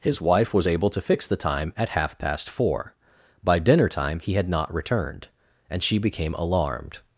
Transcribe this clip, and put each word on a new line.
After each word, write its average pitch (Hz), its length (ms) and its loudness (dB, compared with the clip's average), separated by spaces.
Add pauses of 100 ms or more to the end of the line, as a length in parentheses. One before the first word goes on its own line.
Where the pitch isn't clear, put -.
His 143 180 0
wife 90 340 4
was 90 140 4
able 87 260 2
to 95 100 -4
fix - 260 0
the 98 100 0
time 76 400 -2
at 113 120 -2
half 78 280 -2
past 78 320 -4
four. 87 460 -4 (480)
By 87 160 4
dinner 123 300 4
time 78 320 -2
he 101 120 -4
had 95 160 0
not 80 240 -2
returned 80 540 -4 (420)
and 87 140 -4
she 107 160 2
became 92 360 -2
alarmed. 85 640 -2 (180)